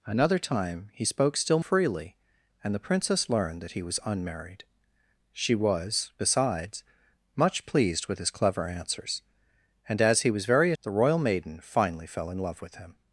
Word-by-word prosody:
Another 145 - +3
time 90 - -4
he 110 - -6
spoke 140 +6 +2
still 160 0 +3
freely, 180 0 0 0.5
and 105 0 -3
the 100 - -7
princess 190 -1 +1
learned 95 -8 -1
that 85 - -11
he 95 - -6
was 85 0 -2
unmarried; 90 -2 -7 0.7
she 120 - +1
was, 105 -1 0
besides, 85 +6 +1 0.5
much - - +2
pleased 85 -1 +1
with - - -4
his - - -1
clever - - 0
answers, 90 -1 -4 0.7
and 110 0 -3
as 110 0 +6
he 125 - +4
was 105 -3 -3
very 155 +8 +5
the 105 - -6
royal 125 +11 +4
maiden 90 - -2
finally 85 -5 -1
fell 80 - -7
in 90 +1 -7
love 90 -3 -6
with - - -14
him. - - -18
105 Hz, 170 wpm, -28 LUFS, 90-125 Hz, 0.7 s, as